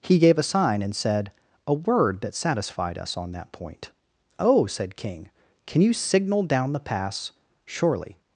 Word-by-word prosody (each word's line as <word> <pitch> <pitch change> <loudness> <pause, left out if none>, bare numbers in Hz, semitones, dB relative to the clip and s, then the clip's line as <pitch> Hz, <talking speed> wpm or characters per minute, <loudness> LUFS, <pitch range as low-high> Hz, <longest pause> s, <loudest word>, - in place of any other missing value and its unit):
"He 185 - +5
gave 165 -1 +7
a 155 - +2
sign 155 - +1
and 100 +1 -5
said 105 -1 -1 0.4
a 145 - +2
word 150 - +1
that - - -7
satisfied 90 -1 -3
us - - -7
on 90 0 -8
that 90 -1 -13
point!" - - -14 0.5
"Oh!" - - +5
said 95 +1 -6
King. 90 -8 -11 0.4
"Can 165 - +3
you 230 +3 +5
signal 205 -2 +1
down 135 -6 0
the 145 - -3
Pass?" 95 -4 -5 0.3
"Surely." - - -2
130 Hz, 170 wpm, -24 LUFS, -, 0.5 s, gave